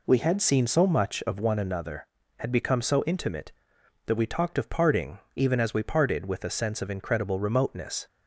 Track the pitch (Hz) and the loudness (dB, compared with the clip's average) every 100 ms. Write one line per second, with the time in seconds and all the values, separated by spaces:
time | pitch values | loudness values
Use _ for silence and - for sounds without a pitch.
0 | - 123 160 202 - 135 120 - 190 147 | 4 4 4 0 2 2 4 4 4 2
1 | 101 - - 95 110 107 98 87 82 73 | 0 -2 -4 -2 0 0 0 -4 -6 -10
2 | - _ _ _ 120 123 - 123 - 139 | -12 _ _ _ -2 -2 2 0 2 0
3 | 156 180 - 80 - - _ _ _ _ | 2 -2 -4 -6 -10 -20 _ _ _ _
4 | - 110 113 - 170 - - - 165 110 | -2 0 0 0 0 -2 -2 2 2 2
5 | 69 101 _ - 131 127 113 110 - 160 | -2 -12 _ -2 2 2 0 -2 0 0
6 | 139 78 95 90 87 - 110 107 95 98 | 2 0 -2 -4 -4 -4 -4 -4 -6 -6
7 | - 113 101 95 104 123 135 90 - - | -2 -2 0 -2 0 0 0 -4 -8 -10
8 | - _ | -12 _